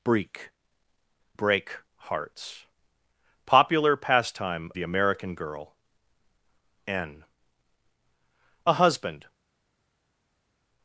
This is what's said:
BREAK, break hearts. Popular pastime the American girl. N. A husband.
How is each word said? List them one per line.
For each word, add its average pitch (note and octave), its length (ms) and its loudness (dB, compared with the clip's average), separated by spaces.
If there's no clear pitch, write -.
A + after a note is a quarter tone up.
BREAK, - 460 -2
break G#2 460 -2
hearts. - 680 -10
Popular D3 520 4
pastime F#2+ 800 -2
the F2 100 -6
American F#2+ 500 -2
girl. D2+ 400 -10
N. D#2+ 360 -6
A E3 80 4
husband. C#3+ 520 2